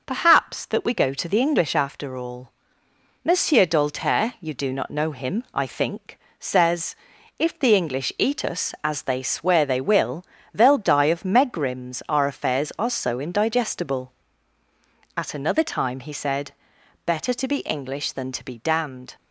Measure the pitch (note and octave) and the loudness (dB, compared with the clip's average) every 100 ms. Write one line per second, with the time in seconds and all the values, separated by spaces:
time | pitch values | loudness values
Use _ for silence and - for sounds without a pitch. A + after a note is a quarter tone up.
0 | - B3+ E4+ D#4+ - - - A3 - A#3 | -6 0 6 6 4 -12 -2 0 0 2
1 | C3+ C#3 E3 G#3 C#4 C4 D#3 D#3+ C#3 - | 0 0 0 2 4 2 2 0 -2 -4
2 | C#3 B2+ B2 B2 B2 _ _ _ _ _ | -8 -6 -6 -8 -14 _ _ _ _ _
3 | _ _ C4+ F4+ - C#4 F3 D#3+ D3 - | _ _ 2 2 4 4 6 4 2 0
4 | D#3+ B2+ A3+ - D#3 C#3 C#3 C3+ - D3 | 0 2 0 -4 -8 -4 -4 -2 -4 -2
5 | D#3 B2+ C3+ G3+ - - C3+ - B2+ G3 | -4 -4 -4 -4 -4 -4 -4 -2 -4 -4
6 | - - _ _ - F#3+ E3+ E3+ - - | -14 -20 _ _ 0 2 4 0 -6 -12
7 | _ _ - _ D#4+ - B3+ G3+ E3 C3 | _ _ -20 _ -2 2 4 4 2 -4
8 | C3 - C4 C#4+ - F3+ - - D#3 D3 | -4 -2 -2 0 -4 -4 -8 -4 -4 -2
9 | - B2+ B2+ - F3 F3 C#3 C3 C#3+ G#3 | -2 -4 -4 -2 2 2 2 0 2 2
10 | A#2 D#3 - _ _ D#3 B3 C#4+ F#3+ D3 | 2 -4 -10 _ _ 4 4 6 4 4
11 | D3 E3 F#3 A3 C#4 F3 C3+ B2+ B2 B2 | 4 2 2 2 2 0 -2 -4 -8 -10
12 | - D3+ C#3+ - C3+ B2+ D3+ - A3+ - | -2 0 0 0 -2 0 -2 -4 -4 -2
13 | B2 B2 D3+ G3+ A3 B3 A3 - D#3+ C3 | -2 -2 -2 0 0 0 -2 -6 -4 -4
14 | B2+ _ _ _ _ _ _ _ _ _ | -4 _ _ _ _ _ _ _ _ _
15 | _ - D#3 D3 C#3+ G#3 D#4 - C3 B2+ | _ -8 -6 -4 0 0 0 0 -2 -2
16 | C3+ C#3+ C#3+ C#3 D3 _ _ _ _ _ | -8 -6 -2 -2 -4 _ _ _ _ _
17 | - D#3+ - A#3+ B3 C#4+ - D3+ C3 C#3 | -2 -2 -2 -2 -2 -2 -2 -6 -4 -6
18 | - - C3 B2+ - A#2 - D#3+ D3+ B2+ | -6 -6 -6 -6 -10 -6 0 0 -2 -10
19 | B2+ - _ | -16 -20 _